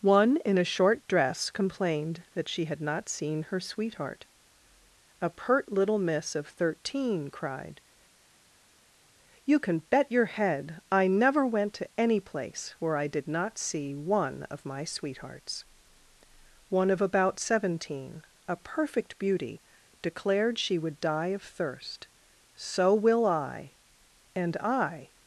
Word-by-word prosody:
One 205 +7 +7
in 205 - +2
a 180 - +5
short 190 +4 +3
dress 180 -3 +2
complained 170 -4 -2
that 165 - -4
she 170 - -1
had 150 -1 -6
not 150 +1 -3
seen 155 0 -3
her 185 +3 -4
sweetheart. 215 +5 -6 1.0
A 170 - +1
pert 250 +9 +1
little 200 +2 +3
miss 165 -4 -1
of 150 -1 -4
thirteen 180 - -2
cried, - - -9 1.6
"You 295 +2 +6
can 175 - 0
bet 265 - +3
your 240 -1 +5
head 170 -6 -2
I 190 -1 +6
never 265 +9 +5
went 210 -4 0
to - - -7
any 230 -2 +4
place 190 - -8
where 160 -2 0
I 145 0 0
did 145 0 -4
not 175 +8 -2
see 145 -4 -3
one 180 +7 -1
of 145 - -13
my 140 +1 -7
sweethearts." 145 -5 -7 1.0
One 185 0 +3
of 190 -1 +3
about 190 -1 +3
seventeen, 165 - -2 0.3
a 175 - 0
perfect 280 - -3
beauty, 195 -2 -1 0.4
declared 200 +6 +1
she 190 -5 +1
would 160 -2 -5
die 160 0 0
of 195 +1 -3
thirst. - - -7 0.5
"So 190 +1 +3
will 230 +1 +5
I! 160 -7 -2 0.6
and 180 0 -1
I 245 +7 -1
185 Hz, 140 wpm, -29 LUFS, 160-215 Hz, 1.6 s, One